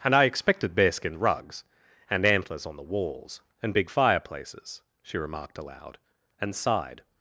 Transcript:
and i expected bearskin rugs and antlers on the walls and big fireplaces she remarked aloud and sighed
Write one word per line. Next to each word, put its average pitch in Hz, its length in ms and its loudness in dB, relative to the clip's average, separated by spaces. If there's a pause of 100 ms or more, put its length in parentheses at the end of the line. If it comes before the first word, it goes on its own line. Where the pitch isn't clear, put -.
and 131 120 4
i 143 80 8
expected 123 520 0
bearskin 85 440 2
rugs - 440 -2 (460)
and 95 160 0
antlers 95 400 2
on 78 100 -10
the 71 60 -16
walls 80 600 -6 (200)
and 110 140 -4
big 98 180 2
fireplaces - 920 -2 (200)
she - 160 -10
remarked 76 400 -8
aloud 69 400 -16 (420)
and 101 160 -6
sighed 78 460 -2 (200)